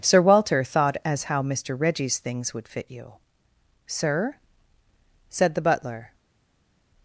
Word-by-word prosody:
"Sir 185 - +8
Walter 195 -6 +5
thought 140 +2 +1
as 145 -4 -2
how 140 -3 -2
Mister 135 0 -4
Reggie's 145 -4 0
things 125 0 -6
would 115 - -10
fit - - -10
you, - - -17 0.7
sir," 170 - -2 0.9
said 180 -3 +1
the 175 - -3
butler. 125 -8 -1
145 Hz, 130 wpm, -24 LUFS, 130-170 Hz, 0.9 s, Sir